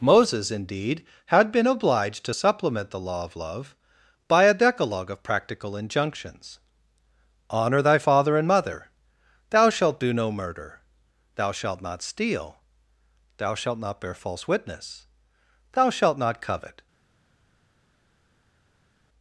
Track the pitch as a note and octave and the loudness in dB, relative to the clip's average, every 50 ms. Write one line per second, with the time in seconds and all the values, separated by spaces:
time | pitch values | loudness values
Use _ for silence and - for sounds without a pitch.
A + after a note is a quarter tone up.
0 | A#2+ C3+ F3+ A3+ A#3+ - - A2 G2+ - A2+ G#2 G2 F2+ G2+ G2 G2 A#2 D3+ D#3+ | 6 8 8 8 6 4 0 -4 -4 -4 -6 -6 -6 -8 -8 -6 -4 -4 -6 -6
1 | - _ - _ _ - E3+ F#3 A3 G#3+ A3 A#3+ A3+ B3+ B3+ A3+ G#3+ E3 B2+ A2 | -8 _ -20 _ _ 2 4 4 4 4 2 2 2 2 0 2 2 2 2 2
2 | G2+ G#2 G#2+ - - - A2+ - - G3 G3+ - - D#3+ A#2+ G#2+ G2+ - - F#2+ | 0 -2 -6 -8 -8 -8 -6 0 0 0 0 0 -2 -2 -2 -4 -6 -6 -10 -8
3 | F#2 F#2 F2+ F2 E2+ E2+ - E2+ E2 D#2+ E2+ A2+ C#3 - _ _ _ _ _ _ | -6 -6 -6 -6 -6 -8 -10 -10 -10 -8 -8 -10 -12 -14 _ _ _ _ _ _
4 | _ _ _ _ _ _ D#3+ F3 F#3+ G#3 G#3 F#3 A#3+ B3 B3 - D#3+ A2+ G2+ F#2 | _ _ _ _ _ _ 4 6 6 6 6 6 4 2 4 2 -2 -2 -2 -6
5 | F#2 F#2 G2 - _ - A2 G2 - - A2+ _ - G#2 G2+ G#2 G#2+ G#2 - D3 | -6 -8 -10 -10 _ -4 -4 -4 -2 -6 -12 _ -8 -10 -8 -8 -8 -2 -2 -2
6 | C#3+ D#3 - - - F2+ C#2 B1+ - - - _ _ _ _ _ _ _ _ _ | -2 -2 -4 -10 -16 -18 -18 -20 -20 -20 -20 _ _ _ _ _ _ _ _ _
7 | _ _ _ _ _ _ _ _ _ _ A2+ A2+ A2+ A#2 C3 C#3+ C3+ D3 D3+ D3+ | _ _ _ _ _ _ _ _ _ _ -2 0 2 2 2 4 4 4 4 4
8 | - D3+ C#3 C#3 C#3 D3+ D3+ D#3 D#3 E3+ F#3+ G3 D#3 G2 E2 D#2 - _ _ _ | 4 4 4 4 4 4 2 2 2 2 2 2 0 -2 -10 -10 -14 _ _ _
9 | _ _ _ _ _ _ _ _ _ _ - A3 A3+ A3+ - - F3 D#3+ C#3 - | _ _ _ _ _ _ _ _ _ _ 4 4 6 4 4 4 2 2 2 0
10 | C3 B2 A#2+ A#2 A2+ A2 G#2+ G2+ F#2+ F2 E2 - D2 - - _ _ _ _ _ | -2 0 0 0 0 -2 -2 -6 -8 -8 -10 -12 -14 -16 -18 _ _ _ _ _
11 | _ _ _ _ _ _ _ - G#2 G2+ G2+ - - G#2 F#2+ F#2 F#2+ F2 F2 F2+ | _ _ _ _ _ _ _ -4 -2 -2 -2 -4 -6 -6 -6 -6 -8 -10 -10 -10
12 | - - - - G#3+ A#3 F3+ F#2 D2+ D2+ - _ _ _ _ _ _ _ _ _ | -12 -14 -8 -6 -4 -4 -4 -4 -6 -12 -18 _ _ _ _ _ _ _ _ _
13 | _ _ _ _ _ _ _ - G#2+ G2+ G#2+ - - C3 A#2+ A2+ A2 G2+ G2+ _ | _ _ _ _ _ _ _ -6 -6 -4 -4 -4 -4 -6 -6 -4 -6 -8 -8 _
14 | - F2+ F2+ - - G2 F2+ F2 - - F3+ G#3+ - - D#2 - - - - - | -10 -10 -10 -8 -8 -10 -10 -8 -4 -2 -2 -2 -2 -10 -14 -14 -16 -18 -18 -20
15 | _ _ _ _ _ _ _ _ _ _ _ _ _ _ - C4+ C4 B3+ - - | _ _ _ _ _ _ _ _ _ _ _ _ _ _ 0 0 0 0 2 2
16 | G#3+ E3+ C#3+ C#3 B2 A#2 A2+ - - - G2 E2 - - _ - _ _ _ _ | 2 2 2 2 -2 -2 -2 -4 -6 -6 -6 -6 -8 -16 _ -20 _ _ _ _
17 | _ _ _ _ _ _ _ _ _ _ _ _ _ _ _ _ _ _ _ _ | _ _ _ _ _ _ _ _ _ _ _ _ _ _ _ _ _ _ _ _
18 | _ _ _ _ _ _ _ _ _ _ _ _ _ _ _ _ _ _ _ _ | _ _ _ _ _ _ _ _ _ _ _ _ _ _ _ _ _ _ _ _
19 | _ _ _ _ | _ _ _ _